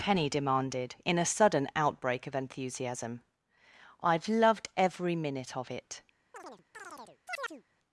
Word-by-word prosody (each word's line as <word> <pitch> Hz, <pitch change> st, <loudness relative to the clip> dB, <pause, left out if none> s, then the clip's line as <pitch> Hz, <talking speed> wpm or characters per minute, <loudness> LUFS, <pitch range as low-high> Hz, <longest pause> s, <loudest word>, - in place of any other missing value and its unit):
Penny 185 Hz, -8 st, +3 dB
demanded 130 Hz, -3 st, -1 dB
in 175 Hz, -1 st, +3 dB
a 170 Hz, -, +3 dB
sudden 160 Hz, -11 st, +5 dB
outbreak 130 Hz, -4 st, 0 dB
of 150 Hz, -, -10 dB
enthusiasm. 125 Hz, -3 st, -6 dB, 0.8 s
"I've 165 Hz, +1 st, +2 dB
loved 225 Hz, -1 st, +5 dB
every 180 Hz, -2 st, +2 dB
minute 135 Hz, -5 st, -5 dB
of 130 Hz, -1 st, -7 dB
it!" 125 Hz, -, -10 dB
140 Hz, 105 wpm, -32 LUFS, 130-175 Hz, 0.8 s, sudden